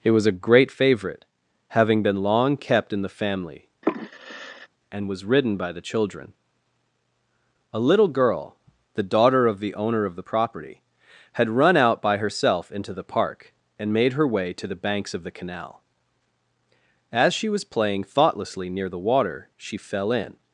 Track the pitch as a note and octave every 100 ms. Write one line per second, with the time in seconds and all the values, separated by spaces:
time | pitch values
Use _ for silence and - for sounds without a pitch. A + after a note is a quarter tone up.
0 | A2 A2+ G#2+ F#2 G#2 A#2+ C3+ - C3+ A#2+
1 | F#2 - _ _ _ _ _ - A2 A2
2 | G#2 G2+ G2+ A2+ C3 C#3 - A#2 - G2+
3 | G2 - G#2 G2 E2+ C#2 _ _ - -
4 | - - - - - - - _ _ G2+
5 | G2 F#2+ G2 C3+ B2 G2 F2 E2+ - A2+
6 | G#2 E2+ - _ _ _ _ _ _ _
7 | _ _ _ _ _ _ _ A2 B2 G3+
8 | G3+ C3+ B2+ E2 - _ _ _ _ -
9 | F#2+ A2 B2 C3 A#2+ G2 G#2 F#2+ A2 A2+
10 | G2+ F2 - A2+ A#2 E2+ C#2+ - _ _
11 | _ - _ - A2+ A#2 D#3+ F3 A#2+ G#2+
12 | G#2 G2+ G#2 - C3 F2+ - G2+ G2+ F#2
13 | - A#2 F#2 - - _ _ - G#2 G#2+
14 | B2+ C3 D3+ G#2 F2+ F2+ G2 F#2 G#2 G#2
15 | G2 F#2+ F2 - F2+ F2+ D2 - _ _
16 | _ _ _ _ _ _ _ _ _ _
17 | _ A#2 D3+ - A3 G#3 - - G#2 G2
18 | F#2+ - D#3 - F#2 - F2+ F#2 F#2+ F2
19 | G2 C3+ G2+ C2+ - _ - G#2 - G2+
20 | G2+ A#2+ F2+ - _